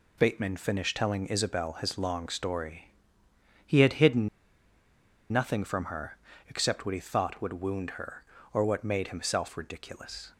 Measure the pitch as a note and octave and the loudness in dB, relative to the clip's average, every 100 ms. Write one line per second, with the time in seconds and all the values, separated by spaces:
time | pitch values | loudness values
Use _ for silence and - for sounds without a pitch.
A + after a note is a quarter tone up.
0 | _ - A#2 - G2+ F#2 - G2 F#2 - | _ 2 2 4 -4 -2 -2 -2 -2 0
1 | G#2+ G2+ F#2+ G#2 G#2+ F2+ E2 - G2 - | 0 0 -2 -2 0 -2 -4 -4 -6 -2
2 | F#2 F2 E2 - F#2+ F2 D#2+ D#2+ - _ | -2 -4 -6 -6 -4 -4 -6 -10 -20 _
3 | _ _ _ _ _ - - D3 C3+ - | _ _ _ _ _ -20 4 6 6 8
4 | D3+ B2 G#2+ _ _ _ _ _ _ _ | 6 6 0 _ _ _ _ _ _ _
5 | _ _ _ A#2 B2+ A2+ F#2+ F#2+ F2+ D#2+ | _ _ _ 0 2 -2 0 -2 -2 -6
6 | C#2+ - - - - - - - G2+ F#2 | -8 -14 -20 -20 -10 0 0 0 -2 -4
7 | - A2 F#2 - G2 F2+ F#2+ G2 F2+ - | 0 0 0 -2 -6 -2 -2 -2 -4 -8
8 | - - - - - A2+ G#2+ G2+ G#2+ G2+ | -10 -12 -20 -20 -4 0 2 0 0 -2
9 | F#2 F2+ - G2 E2 - D#2+ E2+ - - | -2 -4 0 0 -2 -8 -10 -12 -12 -14
10 | - - - | -12 -14 -14